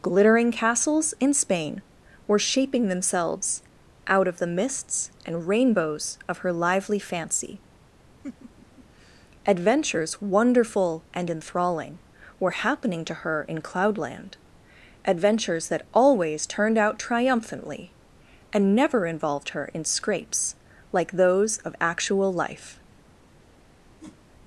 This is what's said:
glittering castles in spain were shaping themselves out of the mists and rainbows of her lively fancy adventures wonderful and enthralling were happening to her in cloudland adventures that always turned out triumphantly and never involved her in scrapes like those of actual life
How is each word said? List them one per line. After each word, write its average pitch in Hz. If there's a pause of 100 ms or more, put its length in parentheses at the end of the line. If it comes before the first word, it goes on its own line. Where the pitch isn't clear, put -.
glittering 220
castles 247
in 269
spain 190 (420)
were 208
shaping 262
themselves 180 (460)
out 190
of 175
the 180
mists - (140)
and 165
rainbows 196 (100)
of 175
her 180
lively 185
fancy - (1800)
adventures 185
wonderful 202
and 180
enthralling 170 (400)
were 185
happening 185
to 165 (120)
her 156
in 160
cloudland 185 (680)
adventures 185
that -
always 196
turned 220
out 214
triumphantly 233 (580)
and 202
never 254
involved 151
her 143
in 160
scrapes - (380)
like 175
those 185
of -
actual 196
life - (1700)